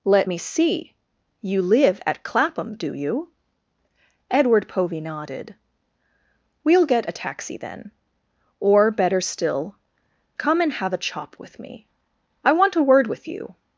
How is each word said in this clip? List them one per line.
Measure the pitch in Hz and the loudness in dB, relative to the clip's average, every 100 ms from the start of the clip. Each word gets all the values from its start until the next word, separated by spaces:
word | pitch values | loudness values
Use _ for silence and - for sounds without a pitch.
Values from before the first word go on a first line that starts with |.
Let | - 196 190 | 4 2 2
me | 175 | -6
see, | - - 330 202 - _ _ _ _ _ | -4 0 0 0 -8 _ _ _ _ _
you | 190 196 | -4 -2
live | 180 247 262 190 - | 2 4 4 2 -6
at | - | -6
Clapham, | - 220 285 - 165 | -4 -2 -2 -4 -10
do | 214 156 | -8 -8
you?" | 143 143 240 339 _ _ _ _ _ _ _ _ _ _ | -4 -4 -4 -6 _ _ _ _ _ _ _ _ _ _
Edward | 277 254 220 - | 0 4 2 2
Povey | - 180 160 | -4 -2 -4
nodded. | 160 156 151 135 - - _ _ _ _ _ _ _ _ _ _ | -8 -10 -10 -12 -12 -20 _ _ _ _ _ _ _ _ _ _
"We'll | 302 359 302 | 2 4 4
get | 240 220 | 2 0
a | |
taxi, | - - 139 - - | -8 -10 -10 -12 -12
then | - - - _ _ _ _ _ _ _ | -12 -14 -16 _ _ _ _ _ _ _
or, | 202 202 214 | 4 6 4
better | 214 180 185 | 2 0 0
still, | - - 165 147 170 - _ _ _ _ _ - | -2 -4 -4 -4 -6 -14 _ _ _ _ _ -6
come | 285 330 | 0 0
and | 330 | 0
have | 240 190 | -2 -4
a | 180 | -4
chop | - - 147 - | -6 -10 -14 -18
with | - - | -20 -18
me | - - _ _ _ _ _ _ | -16 -18 _ _ _ _ _ _
I | 262 | 0
want | 320 381 349 | 4 2 2
a | |
word | 269 269 226 | 4 4 4
with | - - | -6 -8
you." | - - - _ | -12 -12 -16 _